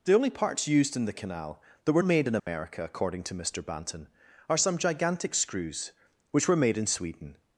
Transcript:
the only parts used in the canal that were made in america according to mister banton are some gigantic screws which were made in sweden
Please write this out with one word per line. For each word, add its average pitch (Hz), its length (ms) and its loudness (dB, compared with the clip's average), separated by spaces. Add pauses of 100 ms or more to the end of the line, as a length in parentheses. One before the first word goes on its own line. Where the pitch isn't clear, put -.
the 185 100 6
only 262 160 4
parts - 360 -2
used 147 300 4
in 120 80 0
the 104 80 -4
canal 82 480 -6 (240)
that 156 80 4
were 165 100 6
made 165 260 4
in 113 80 2
america 85 480 -4
according 90 400 -4
to 95 120 -8
mister 87 280 -6
banton 80 440 -10 (420)
are 156 80 0
some 175 200 0
gigantic 170 560 -2
screws - 600 -4 (400)
which 147 160 2
were 175 80 6
made 117 200 4
in 110 100 0
sweden 80 520 -6 (180)